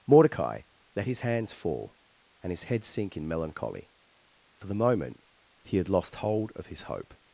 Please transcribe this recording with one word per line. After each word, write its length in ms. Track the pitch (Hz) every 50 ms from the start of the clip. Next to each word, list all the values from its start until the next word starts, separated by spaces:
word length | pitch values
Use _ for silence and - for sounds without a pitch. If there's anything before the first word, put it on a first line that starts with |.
| _
Mordecai 540 | - 139 151 156 156 - - 76 58 55 53 - _ _ _ _ _ _
let 100 | 101 101
his 160 | 123 127 -
hands 320 | - 120 117 117 113 -
fall, 440 | - - - 87 73 58 73 98 - _ _ _ _ _ _ _ _ _
and 100 | - 90
his 120 | 87 - -
head 200 | - 123 113 110
sink 340 | - - 117 104 95 -
in 100 | 78 76
melancholy: 640 | 80 82 82 80 78 76 - - 55 50 50 - - _ _ _ _ _ _ _ _ _ _ _ _ _
for 120 | - 101
the 60 | 95 101
moment 500 | 104 113 123 123 98 71 62 - - _ _ _ _ _ _ _ _ -
he 140 | - -
had 120 | 95 87 95
lost 260 | 98 90 - - -
hold 360 | - - 107 107 107 107 107 -
of 120 | - -
his 160 | - - - -
hope. 300 | - 53 50 - - - - _ _